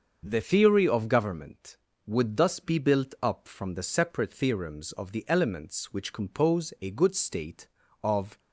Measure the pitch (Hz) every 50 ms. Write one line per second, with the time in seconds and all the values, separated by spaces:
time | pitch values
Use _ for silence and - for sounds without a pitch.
0 | _ _ _ _ - 101 113 113 - - 180 202 214 208 208 202 190 156 117 117
1 | 110 110 127 120 104 104 87 78 73 67 - _ _ - - _ _ _ _ _
2 | _ - 107 123 123 110 107 127 165 185 - - _ - 165 160 131 143 139 139
3 | 135 135 - _ - 117 98 _ _ - - - 98 92 87 90 90 - - -
4 | 170 170 - - 113 95 - - 143 135 117 95 87 78 76 76 76 - - -
5 | 101 92 98 110 - - 165 180 175 117 90 78 76 - - - - - - 98
6 | - - - - 104 95 _ - 147 165 170 175 160 - - _ 95 98 101 117
7 | 170 196 190 - - - - 90 78 82 82 - - _ _ _ _ _ _ _
8 | - 107 107 101 95 104 - _ _ _